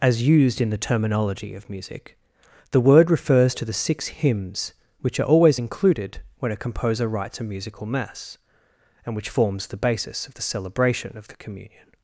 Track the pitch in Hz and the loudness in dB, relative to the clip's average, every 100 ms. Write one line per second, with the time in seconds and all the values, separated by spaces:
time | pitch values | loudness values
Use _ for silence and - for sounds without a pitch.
0 | 131 113 123 160 131 117 113 107 - 117 | 2 2 4 4 4 2 -2 -2 -2 0
1 | 107 104 104 95 101 98 - 98 - - | 0 0 -2 -4 -10 -14 -14 -14 -12 -16
2 | - _ _ _ _ _ _ 131 123 147 | -18 _ _ _ _ _ _ 4 8 8
3 | 170 165 - 131 127 - 110 107 - 156 | 6 2 4 4 4 0 -6 -6 -4 -4
4 | - - 147 107 92 95 - _ _ _ | -6 -2 0 0 -4 -10 -12 _ _ _
5 | 127 - 123 160 165 131 117 - 196 151 | -4 -2 4 6 6 4 -4 0 2 2
6 | 98 - - _ 123 107 - 107 117 113 | -4 -12 -18 _ -6 -4 -6 -2 -2 -2
7 | 117 107 101 - 113 98 101 - 107 131 | -2 -4 -6 -8 -8 -8 -10 -12 -6 -6
8 | 110 - - - _ _ _ _ _ _ | -6 -12 -18 -20 _ _ _ _ _ _
9 | - 107 - - 107 95 - 101 123 113 | -8 -8 -4 0 0 -2 -8 -4 -2 -2
10 | - - - - - 110 95 - 127 120 | -6 -10 -14 -10 -8 -8 -6 0 0 0
11 | 98 107 - - - 98 98 _ _ _ | -8 -14 -18 -18 -14 -14 -16 _ _ _